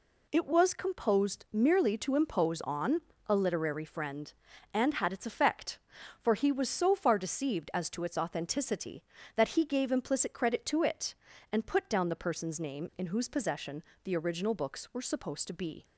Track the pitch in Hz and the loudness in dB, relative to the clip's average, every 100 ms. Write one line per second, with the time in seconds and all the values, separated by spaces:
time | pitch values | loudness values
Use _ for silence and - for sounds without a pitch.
0 | _ _ _ 320 339 330 359 - 392 359 | _ _ _ -2 4 4 4 2 -6 -2
1 | - 196 202 - - 214 262 381 254 226 | 2 4 2 -4 -6 2 4 6 4 0
2 | - 277 311 - 165 165 - 147 170 330 | 0 2 2 2 0 0 -4 -2 0 0
3 | _ _ - 202 185 165 160 147 156 - | _ _ 0 2 2 2 0 -2 -6 -6
4 | 147 143 147 _ _ - _ 214 262 - | -6 -6 -10 _ _ -20 _ 0 2 2
5 | 175 196 226 - 269 - - - _ - | -2 -2 -10 2 2 2 -12 -14 _ -20
6 | - - - 214 285 262 254 - 359 392 | -20 -2 2 4 2 2 -2 2 2 4
7 | 254 202 180 - 277 185 - 175 160 - | 4 2 0 -4 -2 -2 -2 -6 -4 -4
8 | 175 - 170 170 165 - - 190 - - | -4 -2 -2 -4 -2 -4 -2 -6 -6 -12
9 | _ - - - 220 - 302 277 262 254 | _ -20 -8 0 2 2 2 0 2 0
10 | - 269 - - 240 233 - 311 330 - | 2 0 0 0 0 0 0 0 0 -2
11 | - - _ - _ 214 - - - 202 | -8 -10 _ -20 _ -4 0 -2 2 0
12 | 175 165 180 160 165 156 160 143 175 - | 0 -2 -4 -4 -6 -4 -6 -6 -10 -8
13 | 185 208 247 294 196 147 - 143 - _ | -4 -4 -2 -2 -2 -4 -6 -10 -12 _
14 | - 175 165 170 208 214 139 - - 247 | -4 -2 -2 -2 -2 -2 -4 -6 -10 -8
15 | - 294 160 139 - 180 170 - _ | -4 -4 -4 -8 -8 -6 -6 -8 _